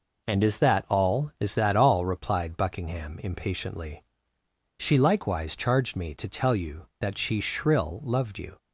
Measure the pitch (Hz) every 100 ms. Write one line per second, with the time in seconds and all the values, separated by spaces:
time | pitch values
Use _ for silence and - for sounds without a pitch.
0 | _ _ - 98 107 - 139 98 - 98
1 | 95 117 147 _ 104 - 104 101 135 92
2 | 90 90 - 95 85 82 95 - 85 85
3 | 76 80 98 87 101 92 95 92 80 73
4 | _ _ _ _ _ _ _ _ - 139
5 | 147 208 - 85 80 - - 131 127 95
6 | 85 73 98 - 131 110 80 76 - _
7 | 104 98 - 107 - - 151 147 78 85
8 | 139 123 120 95 92 - _